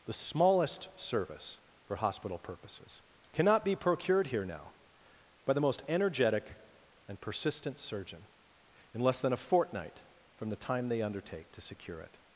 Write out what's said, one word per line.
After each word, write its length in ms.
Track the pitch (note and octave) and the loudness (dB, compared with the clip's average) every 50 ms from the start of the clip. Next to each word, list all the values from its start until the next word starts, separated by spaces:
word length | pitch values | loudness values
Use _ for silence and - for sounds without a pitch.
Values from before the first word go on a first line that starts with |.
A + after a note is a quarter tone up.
| _ | _
The 80 | - A2 | -6 -6
smallest 760 | - - - - D3+ E3+ F#3+ F#3+ F#3 E3 - - - - - - | -6 -6 -4 2 6 6 6 8 6 4 2 0 -8 -12 -14 -14
service 640 | - - - B2+ G#2+ F2+ - D#2 D2 - - - - - - - - _ | -12 -8 -2 -2 -2 -2 -2 -8 -12 -12 -12 -12 -14 -18 -20 -20 -20 _
for 120 | - G2+ | -8 -4
hospital 400 | F#2+ A2 G#2 G2 - - G2+ F2+ | 0 0 0 -2 -2 -8 -8 -8
purposes 640 | E2+ - - F2+ - - - - - - - - - - - - - - - - | -8 -8 -12 -12 -12 -14 -16 -16 -16 -16 -16 -18 -18 -20 -20 -20 -20 -20 -6 0
cannot 300 | - D#3+ G3 G#3+ A3 - | 2 6 6 6 4 4
be 120 | G3 G3 | 0 0
procured 520 | - - F3 E3+ - - - F#3 F#3+ F#3+ | 2 4 2 2 2 2 2 4 4 4
here 180 | C3+ B2+ G#2+ F#2+ | 2 0 -2 -2
now 280 | F#2 E2 D2+ D2+ - - - - - - - - - - - - - _ _ - | -2 -6 -10 -12 -16 -20 -20 -20 -20 -20 -20 -20 -20 -20 -20 -20 -20 _ _ 0
by 80 | - C3+ | 2 4
the 80 | C#3+ | 4
most 220 | D3 C#3 B2+ - - | 4 2 2 0 -2
energetic 680 | - D#3+ F3 G3 G3 D3+ B2 B2 A2 A2 G#2+ - - - - - - - - - - - - - | -2 0 2 2 2 4 4 4 4 4 2 -2 -4 -16 -18 -20 -20 -20 -20 -20 -20 -20 -20 -14
and 120 | - G2+ - | -14 -12 -8
persistent 580 | - A2 G2+ - - D#3 C#3+ - - D3 B2 - | -8 -6 -6 -2 -2 -2 -2 -2 -6 -8 -8 -8
surgeon 460 | - - A2+ G2+ F#2 - - E2 G2+ - _ _ _ _ - _ - - - - - - - | -10 -8 -8 -8 -8 -10 -14 -16 -18 -20 _ _ _ _ -20 _ -20 -20 -20 -20 -20 -10 -4
in 80 | A2+ | 2
less 180 | B2 B2+ B2 - | 2 2 4 4
than 140 | - C3 B2 | 2 0 0
a 40 | |
fortnight 640 | A2+ - - F#3 F3 D#3+ - - G2 D#2+ - - - - - - - - _ _ | 0 0 4 4 4 4 2 -4 -8 -8 -8 -14 -16 -20 -20 -20 -20 -20 _ _
from 140 | - A2+ G#2+ | -8 -4 -4
the 60 | G#2 | -4
time 320 | - - - B2+ B2 B2 | -4 -2 -2 -2 -2 0
they 140 | B2 A#2 A2+ | -2 -2 0
undertake 500 | A2 G#2 G2+ G2 - - F2 D#2+ D#2+ - | -2 -2 -4 -6 -8 -8 -12 -12 -12 -14
to 100 | - - | -16 -14
secure 400 | - - G2 - - - F2 D#2+ | -14 -14 -14 -14 -12 -12 -12 -12
it. 160 | E2 E2+ - - - _ _ | -12 -16 -18 -20 -20 _ _